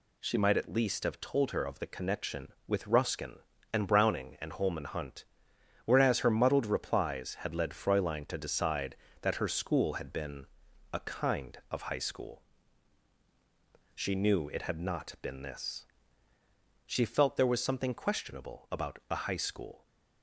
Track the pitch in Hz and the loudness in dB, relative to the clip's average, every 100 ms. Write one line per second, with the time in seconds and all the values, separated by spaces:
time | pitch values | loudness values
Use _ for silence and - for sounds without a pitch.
0 | _ _ - 107 101 95 - 101 107 - | _ _ -2 2 4 4 2 -2 -2 -2
1 | 87 - - 139 139 80 69 71 - - | -4 -4 -4 -2 0 0 -4 -6 -10 -4
2 | 92 104 - 69 67 - - 104 101 117 | -2 -2 -4 -8 -10 -18 -4 -4 4 4
3 | 131 - 65 58 _ _ _ 110 98 104 | 4 -6 -8 -12 _ _ _ -2 6 6
4 | 110 78 65 - 80 - 98 80 71 90 | 6 2 -6 -10 -10 -2 0 0 -4 -4
5 | 69 - - _ _ _ _ _ - 127 | -6 -10 -20 _ _ _ _ _ 4 6
6 | 135 120 123 110 127 139 113 101 - 107 | 6 4 2 4 6 4 4 0 2 0
7 | 80 67 65 - 85 85 80 - - 98 | 2 -4 -8 -8 -4 -2 -2 -2 2 4
8 | 87 78 73 82 73 - 85 76 67 - | 4 -2 -4 -6 -4 0 0 0 -4 -10
9 | - - 95 - 104 - - 147 85 73 | -20 -4 -2 0 -2 -2 0 2 2 -2
10 | 69 80 76 71 69 - - - - - | -4 -4 -4 -8 -14 -20 -20 -20 -8 -8
11 | - - 143 87 64 - _ - - 65 | -6 -2 0 0 -4 -14 _ -6 -4 -6
12 | - - 55 60 _ _ _ _ _ _ | -6 -8 -10 -12 _ _ _ _ _ _
13 | _ _ _ _ _ _ _ _ _ - | _ _ _ _ _ _ _ _ _ -6
14 | - 95 104 98 71 - - 82 90 85 | -2 2 4 2 0 -4 -4 -4 -2 -4
15 | - - 67 67 67 65 - - _ _ | -6 -10 -8 -8 -10 -8 -8 -10 _ _
16 | _ _ _ _ _ _ _ _ - - | _ _ _ _ _ _ _ _ -6 0
17 | 117 - 139 - 127 123 - 131 127 120 | 2 4 4 4 2 2 0 -2 -4 -2
18 | - 214 - 67 65 57 - 85 73 - | -4 -4 -8 -10 -10 -12 -8 -4 -4 -6
19 | _ 82 - 92 - - 55 - _ _ | _ -4 -2 -4 -4 -8 -12 -12 _ _
20 | _ _ | _ _